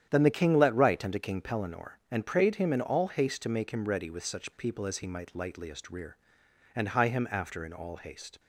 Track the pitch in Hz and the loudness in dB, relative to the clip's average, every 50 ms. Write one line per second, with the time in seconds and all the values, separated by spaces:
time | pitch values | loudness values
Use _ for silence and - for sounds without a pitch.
0 | _ _ - 143 147 147 147 - 180 170 160 147 147 135 110 120 139 120 90 - | _ _ 4 6 6 6 6 6 4 6 8 8 6 6 6 6 6 6 4 2
1 | - 98 92 101 - - 95 95 - - 117 110 98 85 82 87 82 - - _ | -2 -4 -4 -4 -4 -4 -4 -4 -4 -2 -4 -2 -2 -4 -8 -10 -12 -16 -16 _
2 | _ _ 123 113 107 - - 180 190 214 214 - 190 170 139 123 - - 131 160 | _ _ -4 -4 -4 0 2 4 4 4 4 2 0 0 2 0 0 0 0 0
3 | 185 185 - - 139 131 - - - 117 117 113 110 - - 113 104 104 101 92 | 0 0 0 0 0 0 -2 -4 -4 -2 -2 -2 -2 -4 -4 -4 -2 0 -2 -2
4 | 87 82 82 87 - - - 92 - - _ - - 120 110 - 104 98 95 - | -2 -6 -8 -8 -8 -6 -8 -8 -10 -12 _ -4 -4 -4 -4 -2 -4 -4 -4 -6
5 | - 92 87 87 87 - _ 90 90 92 87 87 87 80 76 - - - 87 90 | -6 -6 -6 -8 -10 -10 _ -6 -6 -6 -8 -10 -10 -10 -10 -12 -12 -12 -10 -10
6 | 82 78 - _ _ _ _ _ _ _ _ _ _ _ _ 120 107 104 - 127 | -10 -12 -16 _ _ _ _ _ _ _ _ _ _ _ _ -4 -4 0 4 4
7 | 120 117 120 127 120 113 107 98 92 - - 87 80 80 85 82 85 85 85 85 | 4 4 2 0 -2 0 -2 -4 -4 -4 -8 -10 -10 -10 -10 -10 -10 -10 -10 -10
8 | - 80 76 - - - - - _ | -12 -14 -14 -14 -16 -16 -18 -20 _